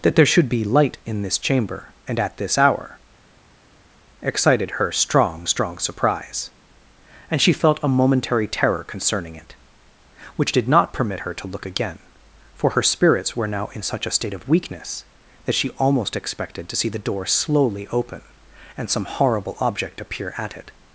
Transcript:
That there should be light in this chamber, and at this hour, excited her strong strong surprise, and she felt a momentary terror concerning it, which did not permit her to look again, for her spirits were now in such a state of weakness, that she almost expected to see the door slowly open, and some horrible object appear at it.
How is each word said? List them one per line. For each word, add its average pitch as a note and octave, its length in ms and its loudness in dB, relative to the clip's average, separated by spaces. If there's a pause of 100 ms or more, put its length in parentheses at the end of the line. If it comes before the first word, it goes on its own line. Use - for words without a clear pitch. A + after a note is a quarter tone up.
That D#3+ 140 2
there D#3+ 100 8
should C3+ 240 4
be A#2 140 0
light B2+ 420 2
in A2 160 -4
this G2 160 -2
chamber, G2+ 560 -2 (140)
and A2+ 120 -2
at G2+ 180 -2
this G2 200 -2
hour, C#3 420 2 (1200)
excited B2+ 520 2
her F2+ 180 -2
strong F2 560 0
strong F2 340 -2
surprise, - 720 -4 (800)
and D3+ 120 0
she F3 100 4
felt D3+ 300 4
a D3 60 0
momentary C3 600 2
terror F2+ 360 0
concerning F2+ 520 -4
it, - 180 -18 (840)
which - 180 0
did A#2 160 2
not E3 260 2
permit G#2 260 -2
her F2 140 -8
to - 140 -10
look F#2 180 -8
again, F#2+ 320 -4 (560)
for - 160 0
her A#2 140 2
spirits B2 520 2
were A2 120 0
now G#2 240 -2
in G#2+ 100 -10
such - 240 -4
a F2+ 60 -4
state G2+ 220 -2
of F#2 140 -10
weakness, C3+ 560 -2 (420)
that C#3 100 0
she C3 140 0
almost C3+ 460 0
expected - 520 -6
to - 80 -8
see - 120 -2
the G#2 120 -4
door G2 260 -4
slowly B2 600 2
open, - 340 -4 (560)
and A#2+ 100 -6
some G#2 180 -2
horrible A2 540 0
object G#2+ 400 -2
appear G2 380 -8
at A2 180 -8
it. - 140 -16 (240)